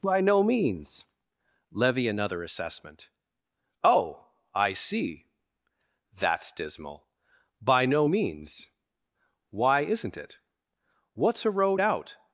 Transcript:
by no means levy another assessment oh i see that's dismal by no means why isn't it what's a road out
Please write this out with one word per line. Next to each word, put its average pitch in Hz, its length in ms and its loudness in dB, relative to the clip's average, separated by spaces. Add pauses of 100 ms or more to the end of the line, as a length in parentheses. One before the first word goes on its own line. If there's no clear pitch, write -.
by 190 180 2
no 196 240 4
means 165 640 -2 (640)
levy 123 360 0
another 104 360 -2
assessment 82 640 -10 (760)
oh - 440 2 (260)
i 98 200 0
see 98 540 -6 (840)
that's 87 400 -2
dismal 76 560 -10 (540)
by 127 240 6
no 147 240 4
means 104 640 -2 (800)
why 127 320 2
isn't 156 360 -4
it - 220 -14 (760)
what's - 320 -2
a 220 40 2
road 196 320 0
out 190 380 -4 (160)